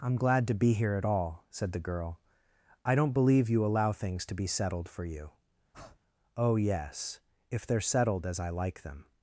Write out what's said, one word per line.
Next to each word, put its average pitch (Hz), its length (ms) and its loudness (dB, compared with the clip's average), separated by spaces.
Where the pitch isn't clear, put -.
"I'm 127 120 0
glad 127 320 2
to 117 80 0
be 120 180 4
here 104 220 0
at 98 100 -2
all," 90 460 0
said 92 220 -6
the 87 120 -6
girl. 87 340 -4
"I 127 120 0
don't 147 160 2
believe 131 400 4
you 113 120 4
allow 107 280 2
things 92 340 -6
to 98 100 -8
be 95 120 -4
settled 90 420 -4
for - 160 -8
you." 76 280 -10
"Oh 117 180 4
yes; 98 640 -2
if 117 160 -4
they're 113 140 2
settled 107 440 2
as 90 140 -4
I 87 100 -4
like 90 340 -4
them." 73 220 -12